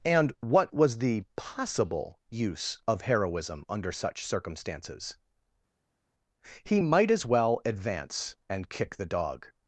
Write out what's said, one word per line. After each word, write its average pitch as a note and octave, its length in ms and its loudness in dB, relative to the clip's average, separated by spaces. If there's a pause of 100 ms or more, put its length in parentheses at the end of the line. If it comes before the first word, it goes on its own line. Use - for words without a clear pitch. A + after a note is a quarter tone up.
And E3 340 4
what C#3 340 4
was D3 240 4
the A2+ 280 0 (100)
possible - 840 -4 (120)
use A2+ 560 -4
of A2 140 0
heroism F2 680 0
under G2+ 220 -4
such - 340 -6
circumstances? - 920 -8 (1500)
He G#3 160 2
might F#3+ 360 6
as G#3+ 120 0
well A#2 440 4
advance F#2+ 680 -4 (140)
and F#2+ 180 -4
kick - 280 -6
the G2 100 -6
dog. D#2+ 440 -4 (180)